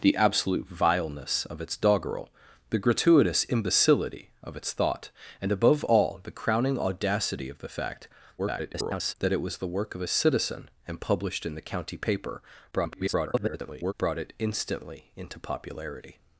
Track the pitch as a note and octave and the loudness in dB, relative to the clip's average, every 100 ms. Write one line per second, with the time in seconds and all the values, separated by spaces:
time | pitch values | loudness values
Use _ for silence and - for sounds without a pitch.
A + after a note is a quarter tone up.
0 | G2 F#2 G#2+ - - F#2 - F2+ E2+ F2+ | 6 6 4 4 0 -2 -4 2 4 4
1 | D#2+ C#2+ C2+ - - D#2 D#2+ - G#2+ G2+ | -2 -8 -4 -4 -4 -8 -8 2 4 4
2 | C#2 G1+ - _ - - _ A2+ A#2+ A2+ | 0 -6 -8 _ -20 -20 _ 2 2 4
3 | E3+ D#3+ F#2+ D#2+ - A#2+ G2 - - B2 | 8 8 6 2 0 0 2 2 4 4
4 | - - - _ - D2+ - - F2 B1+ | 2 -8 -16 _ -12 -10 -10 -2 0 0
5 | - - - - G2 G2 A#2 D3 - A2+ | -8 -18 -20 -8 -2 4 4 4 4 4
6 | F#2+ - - - - A2+ C3 C3 F2 F#2 | 4 -2 -14 -4 0 2 0 0 -2 -2
7 | G2 G2+ - D2 C2+ C#2 - - A#1+ - | 0 0 -2 -4 -8 -10 -10 -6 -6 -8
8 | - - - - G#2 A2+ - - F2+ F#2 | -18 -20 -20 -6 -4 -4 -6 -4 -4 -4
9 | - - F#2+ F2+ F2 - F2+ F2+ G#2+ F#2 | -6 -2 0 0 -2 -4 -4 -4 -4 -6
10 | F2+ - D#3+ C3 - - - _ - E2 | -4 2 2 2 -2 -6 -12 _ -12 -8
11 | - G2 G2 - E2 D2+ - F#2 E2+ F2 | 0 0 0 -4 -6 -8 -6 -8 -6 -6
12 | - G2 - - - - - G2 E2 - | -2 -2 -4 -12 -16 -20 -4 -2 -2 -2
13 | F#2+ F2 D2+ - G#2 - - D2 F#2 - | 0 0 0 0 0 -4 -10 -4 -4 0
14 | E2+ D#2+ - - A2 G#2+ - G2 E2 D#2+ | 0 0 -6 -4 -2 -2 -4 -6 -6 -14
15 | _ - F2 - - C2+ - - D#2 C#2 | _ -14 -12 -12 -6 -6 -6 -8 -8 -10
16 | - - _ | -14 -20 _